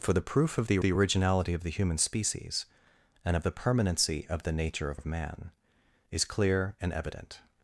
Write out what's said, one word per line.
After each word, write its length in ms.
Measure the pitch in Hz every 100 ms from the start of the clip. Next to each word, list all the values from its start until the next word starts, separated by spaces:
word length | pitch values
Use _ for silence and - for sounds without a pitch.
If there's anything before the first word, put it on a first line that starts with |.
For 120 | -
the 80 | 90
proof 360 | - 135 156 -
of 80 |
the 140 | 113 98
the 140 | 95
originality 600 | 90 98 95 92 92 90
of 120 | 85
the 60 | 87
human 280 | - 92 80
species, 680 | - 110 101 - - - - _ _ _ _ _
and 100 | 90
of 80 | 85
the 80 | 85
permanency 720 | - 123 123 98 85 - 76 -
of 160 | 85
the 80 | 85
nature 360 | 80 80 - 73
of 120 |
of 120 | 71 78
man, 440 | 82 78 - 87 _ _ _ _ _ _
is 140 | 87 -
clear 500 | - 98 95 95 -
and 100 | 90
evident. 480 | - - - - - _ _